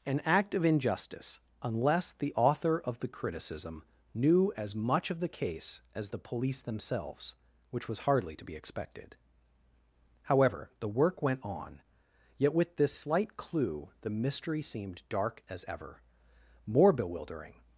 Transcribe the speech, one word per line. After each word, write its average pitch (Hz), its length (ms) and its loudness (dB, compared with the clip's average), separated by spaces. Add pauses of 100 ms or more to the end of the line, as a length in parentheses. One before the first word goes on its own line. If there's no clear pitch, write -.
An 143 220 0
act 196 300 2
of 175 100 2
injustice 131 720 0 (220)
unless 131 500 0
the 143 220 -4
author 151 480 2
of 117 180 -6
the 117 80 -4
criticism 80 760 -6 (320)
knew 170 420 4
as 107 160 -6
much 120 380 0
of 170 80 -4
the 170 100 -2
case - 540 -6 (100)
as 104 160 -6
the - 80 -6
police 131 420 -4
themselves, 110 760 -6 (340)
which - 180 -6
was 110 120 -6
hardly 107 360 0
to - 100 -16
be 80 100 -10
expected. - 600 -10 (1080)
However, 131 560 4
the 107 100 -4
work 143 320 2
went 131 240 0
on, 78 380 -8 (560)
yet 147 160 4
with 170 220 2
this 147 180 4
slight 175 440 0
clue 85 540 -2 (120)
the 110 80 -4
mystery 139 520 -2
seemed 101 480 -8
dark 107 400 -2
as 92 200 -6
ever. 76 340 -12 (640)
More 151 260 6
bewildering 85 680 -6 (160)